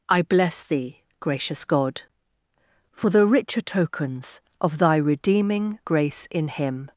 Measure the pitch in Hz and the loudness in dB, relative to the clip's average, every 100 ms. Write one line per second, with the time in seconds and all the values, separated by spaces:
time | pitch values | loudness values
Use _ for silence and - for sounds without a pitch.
0 | - 180 165 185 180 - - 147 127 - | 2 0 4 2 2 -2 -4 -4 -4 -12
1 | _ _ 160 139 - 151 - 147 131 - | _ _ -6 -4 -4 -6 0 0 0 -4
2 | - _ _ _ _ _ _ _ _ - | -18 _ _ _ _ _ _ _ _ -4
3 | 220 208 208 262 - 233 - 196 165 - | 2 4 6 4 2 -6 -2 -2 -2 -2
4 | 143 127 - - _ _ 165 151 170 156 | -6 -6 -8 -10 _ _ -4 2 2 4
5 | 147 147 - 202 202 208 214 214 - 160 | 2 0 2 2 2 -2 -4 -8 -2 0
6 | 147 - - 175 151 - 139 131 139 | 0 -4 -4 -4 -4 -4 -4 -4 -10